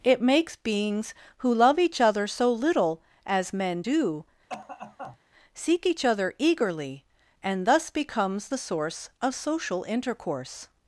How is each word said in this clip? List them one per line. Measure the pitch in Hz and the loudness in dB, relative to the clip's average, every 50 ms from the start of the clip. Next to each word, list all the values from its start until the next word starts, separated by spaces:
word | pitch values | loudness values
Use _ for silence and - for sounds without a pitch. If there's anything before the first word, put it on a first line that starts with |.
| - | 6
It | 254 254 247 | 4 4 4
makes | 240 254 269 311 330 - - | 4 4 4 4 2 0 -8
beings | _ _ 226 214 202 208 214 202 214 220 - - - - - _ | _ _ -2 -2 0 -2 -2 -2 -4 -6 -8 -14 -18 -20 -20 _
who | _ - 247 240 | _ 0 0 4
love | 226 233 254 294 | 6 6 6 6
each | 349 359 330 - - | 4 2 0 2 4
other | 247 214 202 208 208 | 4 4 4 2 -4
so | 202 - - 247 247 | -4 -2 0 0 2
little | 240 220 254 320 349 294 185 160 160 - _ _ _ _ _ | 2 2 0 2 2 2 2 0 -2 -4 _ _ _ _ _
as | - 196 190 185 - - | -2 -2 -2 -2 -2 -4
men | 190 190 185 175 175 | -4 -2 -2 -2 -4
do, | 175 226 285 330 285 180 156 151 160 _ _ _ _ _ 240 208 - - 262 - 214 208 _ - 262 240 127 _ _ _ _ _ _ _ _ | -4 -2 0 0 0 0 -2 -4 -10 _ _ _ _ _ -14 -14 -14 -18 -18 -18 -18 -20 _ -16 -16 -16 -16 _ _ _ _ _ _ _ _
seek | - - - 339 349 - | -8 0 0 0 2 2
each | 370 320 - - | -2 -2 2 0
other | 247 226 202 190 180 - - | 0 2 2 -2 -4 -2 0
eagerly, | 262 330 339 330 233 196 170 156 143 135 135 139 _ _ _ _ _ _ _ _ | 2 2 2 2 0 -2 -2 -6 -8 -10 -10 -14 _ _ _ _ _ _ _ _
and | - 196 190 190 185 | -4 -4 -2 0 4
thus | 220 269 320 311 - | 4 4 4 2 -2
becomes | _ 302 294 - - 233 196 190 190 208 - - | _ -6 -6 -2 -2 -2 -2 0 -2 -6 -6 -6
the | 277 254 | -8 -8
source | - - 180 160 151 160 - - - - _ _ | -6 -6 -4 -4 -4 -4 -6 -10 -16 -18 _ _
of | - 262 254 | -4 -4 -4
social | - - 294 311 320 - - 185 180 - | -4 -4 -4 -4 -4 -2 -4 -4 -4 -4
intercourse. | - 214 247 247 262 226 - - 185 147 127 131 - - - - _ _ _ _ | -4 -4 -4 -2 -4 -8 -6 -6 -6 -6 -6 -8 -12 -16 -18 -18 _ _ _ _